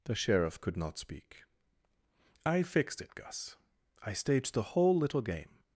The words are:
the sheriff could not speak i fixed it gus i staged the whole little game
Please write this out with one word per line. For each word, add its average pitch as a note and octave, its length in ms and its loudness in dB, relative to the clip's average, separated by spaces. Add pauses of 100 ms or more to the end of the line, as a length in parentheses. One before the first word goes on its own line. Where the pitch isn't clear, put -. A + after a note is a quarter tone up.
the A#2 100 0
sheriff F2+ 440 2
could F2 180 -4
not D#2+ 200 -4
speak - 460 -16 (1000)
i F3 180 2
fixed - 380 0
it - 140 -14
gus - 420 -12 (440)
i G#2+ 120 -6
staged C3 400 0
the A2 200 -2
whole F3+ 240 6
little D3 240 0
game E2 420 -8 (120)